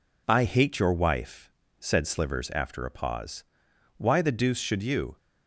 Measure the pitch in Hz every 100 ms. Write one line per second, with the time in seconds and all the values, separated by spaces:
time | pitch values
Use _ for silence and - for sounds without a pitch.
0 | _ _ - 113 123 120 139 - 92 87
1 | 85 67 - - - _ _ _ - 90
2 | 76 - 73 65 62 73 65 - 64 -
3 | 65 58 53 - _ _ _ _ _ _
4 | 107 156 156 113 123 120 - 101 113 135
5 | 65 - _ _